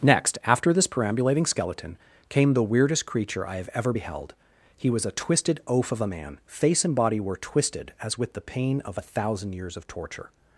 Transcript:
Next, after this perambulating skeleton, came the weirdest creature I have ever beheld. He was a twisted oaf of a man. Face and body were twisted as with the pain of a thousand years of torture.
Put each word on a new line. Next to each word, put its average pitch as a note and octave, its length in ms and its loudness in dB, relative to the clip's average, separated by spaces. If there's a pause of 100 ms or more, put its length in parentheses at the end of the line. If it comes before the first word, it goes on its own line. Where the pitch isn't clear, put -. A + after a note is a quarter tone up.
Next, C3 400 4
after B2 300 4
this F3+ 140 4
perambulating B2+ 580 0
skeleton, F2 500 -4 (320)
came C#3+ 260 4
the B2 100 4
weirdest C3 420 2
creature G2+ 400 -4
I F#2+ 120 -8
have F2+ 180 -8
ever A#2+ 180 0
beheld. D#2+ 420 -6 (440)
He C3 120 0
was A2+ 160 0
a G2+ 60 -2
twisted - 560 0
oaf B2 240 2
of A#2 80 -2
a A2 80 0
man. D2+ 380 -8
Face - 400 2
and E3 100 0
body A2+ 240 2
were G2 160 -4
twisted - 560 -2 (100)
as A2 160 -6
with A#2+ 140 -2
the - 100 -8
pain C3 440 -2
of F#2+ 120 -6
a F#2 60 -6
thousand G#2 480 -4
years F#2 240 -10
of - 120 -12
torture. - 440 -12 (260)